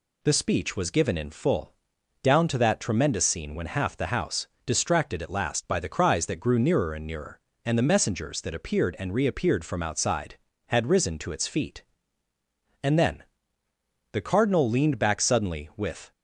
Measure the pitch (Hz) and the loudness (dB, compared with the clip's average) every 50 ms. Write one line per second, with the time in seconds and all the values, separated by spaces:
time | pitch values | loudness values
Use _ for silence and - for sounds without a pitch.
0 | _ _ _ _ _ 147 151 - - - 202 110 80 - - 101 90 85 - 151 | _ _ _ _ _ 0 0 2 2 0 0 0 0 -2 -4 -4 -4 0 0 2
1 | 156 123 92 80 76 71 - - - 147 113 78 - - _ _ _ _ _ _ | 2 2 0 -2 -4 -6 -10 -2 0 0 0 0 -2 -10 _ _ _ _ _ _
2 | _ _ _ _ - 131 135 160 170 160 - 120 117 110 107 - - - 110 110 | _ _ _ _ 2 4 4 4 4 2 2 2 2 2 2 0 -2 0 2 2
3 | 139 151 113 90 - - - 87 76 73 73 80 82 78 - 143 131 98 - - | 2 2 2 0 0 -2 -2 -4 -6 -8 -8 -6 -6 -4 -2 -2 -2 -2 -2 -4
4 | 90 85 120 113 - - - - - _ _ _ _ - 117 - - - 175 165 | -4 -2 -2 -4 -4 -4 -6 -8 -8 _ _ _ _ -2 0 0 2 2 2 0
5 | 147 - 98 80 80 - 85 98 95 73 - - - - 95 87 78 90 - - | 2 -2 -6 -8 -6 -6 -4 -4 -4 -2 -4 -8 -4 -2 -4 -4 -4 -4 -2 2
6 | 180 170 113 87 - - 95 82 - 120 123 117 117 160 185 135 92 80 78 78 | 2 2 2 2 0 -4 -6 -2 0 2 2 4 4 4 2 2 0 -2 -4 -6
7 | 78 78 80 76 - - - _ _ _ _ _ _ 120 117 117 120 143 185 202 | -6 -6 -8 -8 -8 -12 -16 _ _ _ _ _ _ 0 0 2 2 4 2 2
8 | - - 90 80 82 71 76 - - 90 78 82 - - 208 202 135 90 - - | 2 0 -4 -4 -8 -10 -10 -8 -8 -8 -8 -8 -6 -2 0 0 0 0 -2 -4
9 | 95 92 92 123 139 131 - - - 180 131 87 80 - - 87 85 80 76 - | -6 -4 -2 0 0 0 -2 0 0 2 0 0 -2 -4 -6 -4 -4 -4 -4 -2
10 | - 113 87 76 73 - - _ _ _ _ _ _ _ 123 120 110 127 180 196 | -2 -2 -2 -2 -6 -12 -18 _ _ _ _ _ _ _ 0 0 2 4 2 2
11 | - 90 80 76 - 95 76 - - - - 160 123 - _ - _ _ _ _ | 2 0 -4 -6 -6 -8 -6 -6 -6 -4 -2 -4 -4 -4 _ -18 _ _ _ _
12 | _ _ _ _ _ _ _ _ _ _ _ _ _ _ _ _ - 139 151 165 | _ _ _ _ _ _ _ _ _ _ _ _ _ _ _ _ 0 2 4 4
13 | 156 92 73 76 - _ _ _ _ _ _ _ _ _ _ _ _ _ _ _ | 4 2 0 -6 -16 _ _ _ _ _ _ _ _ _ _ _ _ _ _ _
14 | _ _ - 110 - - - 196 226 208 190 170 139 113 113 127 147 156 135 104 | _ _ -6 -6 -2 2 4 4 4 6 4 4 4 4 2 2 2 2 2 2
15 | 117 104 101 - - - 123 113 107 92 82 76 73 78 - - 104 87 73 - | 2 0 2 0 2 2 2 2 2 0 -2 -4 -8 -10 -6 -4 -4 -4 -4 -8
16 | - - _ _ | -16 -20 _ _